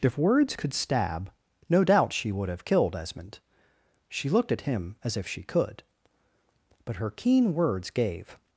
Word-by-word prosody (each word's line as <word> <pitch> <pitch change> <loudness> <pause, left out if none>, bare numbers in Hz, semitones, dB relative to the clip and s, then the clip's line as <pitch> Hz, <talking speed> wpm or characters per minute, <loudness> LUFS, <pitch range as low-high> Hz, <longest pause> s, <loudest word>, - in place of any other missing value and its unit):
If 130 -1 +1
words 250 - +4
could 145 - -5
stab, 95 - -1 0.4
no 180 +3 +5
doubt 195 +1 +5
she 110 -4 -2
would 100 0 -4
have 90 0 -7
killed - - +2
Esmond; - - -11 0.7
she 140 - -4
looked 230 +4 +2
at - - -1
him 105 - -4
as 120 -2 -3
if 95 - -6
she - - -6
could. - - -2 1.0
But 120 - -7
her 110 -1 -4
keen 250 - +3
words 150 - -1
gave 105 -9 -4
125 Hz, 170 wpm, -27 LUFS, -, 1.0 s, no